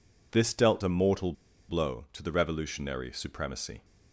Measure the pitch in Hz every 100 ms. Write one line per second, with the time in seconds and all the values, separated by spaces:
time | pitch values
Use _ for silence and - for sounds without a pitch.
0 | _ _ _ 117 113 - 117 - 95 90
1 | 95 98 92 76 _ _ - 82 76 60
2 | - - 82 82 82 78 76 - 69 65
3 | 64 - 71 - 71 62 - 55 _ _
4 | _